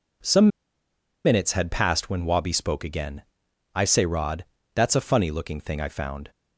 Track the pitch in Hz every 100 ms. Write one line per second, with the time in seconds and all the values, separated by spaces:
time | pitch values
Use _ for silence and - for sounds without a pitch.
0 | _ _ - 190 214 - _ _ _ _
1 | _ _ 165 110 87 95 87 - 95 80
2 | - 92 85 87 85 82 - 76 78 80
3 | 73 73 _ _ _ _ _ - 101 -
4 | 87 82 76 80 - _ _ - 117 135
5 | - 127 87 78 - 76 - 76 73 -
6 | 71 69 73 _ _